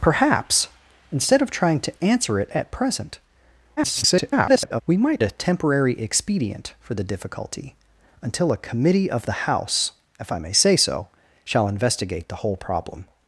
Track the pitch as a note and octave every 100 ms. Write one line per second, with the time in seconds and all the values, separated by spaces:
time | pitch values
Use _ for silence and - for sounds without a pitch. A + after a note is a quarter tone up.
0 | E3+ D#3 C#4+ - - - - _ _ _
1 | _ C3+ - C4+ C4+ - F3 D#3 - -
2 | F#3 A#3+ - G2+ G2+ D3 - - C4 -
3 | D#3 - _ _ _ _ _ - D4 -
4 | - - - C#4 - C4 - A2+ - F3+
5 | C#4 D4+ G#2 - - F3 D#3 C#3 C3 -
6 | A2 - - G3+ G#2 F#2+ - - - G#2+
7 | F#2+ G2 - - - - C#3 _ _ _
8 | _ _ A#2+ - F3 G#2+ - A#2 D3+ G3
9 | F#3+ A#2+ - - - A#2+ - - - _
10 | _ _ - E2+ D#2+ G2+ G3 F3+ - C#2
11 | - _ _ _ - A#2+ G#2 G2+ B2 -
12 | F#2 E2+ - F#2 A2 F#2 - F2 - D#2+
13 | F#2 _